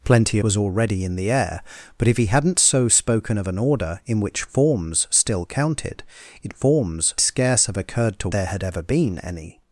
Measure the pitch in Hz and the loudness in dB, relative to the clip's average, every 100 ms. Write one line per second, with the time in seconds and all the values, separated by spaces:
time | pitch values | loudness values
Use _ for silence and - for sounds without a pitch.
0 | - 120 110 107 107 101 101 95 113 98 | 6 4 4 2 0 0 0 0 -2 -2
1 | 92 92 98 131 92 82 - - - _ | -4 -4 -2 0 -2 -6 -12 -20 -20 _
2 | 117 120 110 135 160 180 - 135 120 - | 2 2 2 2 2 2 2 4 4 2
3 | - 113 - 107 95 92 131 135 82 85 | 2 0 0 -4 -2 -2 0 0 -2 -6
4 | - 110 101 - - - 147 120 82 80 | -2 -2 0 -4 -4 2 2 2 -2 -4
5 | - - - 95 - - 147 151 - - | 0 0 0 -2 -2 -2 -2 -2 -6 -10
6 | - - - - - - 135 151 95 80 | -18 -20 -20 -14 -14 0 2 4 0 -2
7 | - - - - 127 123 - 95 90 - | -4 -2 -2 0 0 2 0 -2 -4 0
8 | 117 95 92 101 90 95 92 85 85 147 | -2 -2 -4 -2 -2 -4 -4 -6 -2 0
9 | 139 87 92 85 82 - _ | 0 -2 -8 -10 -14 -20 _